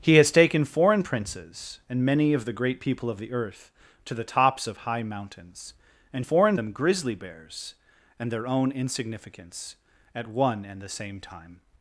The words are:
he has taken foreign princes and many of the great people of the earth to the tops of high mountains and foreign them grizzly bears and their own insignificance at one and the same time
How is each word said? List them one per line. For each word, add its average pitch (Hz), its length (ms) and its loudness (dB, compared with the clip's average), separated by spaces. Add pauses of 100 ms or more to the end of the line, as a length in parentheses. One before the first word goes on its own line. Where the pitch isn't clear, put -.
he 160 140 6
has 151 160 8
taken 160 340 6
foreign 185 380 4
princes 92 840 -8
and 127 160 -2
many 147 300 4
of 120 120 -2
the 117 80 -4
great 127 260 -2
people 123 300 -4
of 104 100 -6
the 107 120 -10
earth 117 400 -8 (340)
to 131 100 -8
the 113 80 -6
tops 131 420 2
of 107 120 -8
high 117 260 -6
mountains 101 720 -12 (360)
and 131 140 -6
foreign 185 380 4
them 110 160 -4
grizzly 147 420 0
bears 85 600 -14 (440)
and 120 140 -4
their 117 140 -4
own 131 260 0
insignificance 113 1040 -8 (380)
at 117 140 -8
one 110 380 0
and 98 160 -14
the 101 60 -12
same 101 320 -10
time 87 420 -18 (180)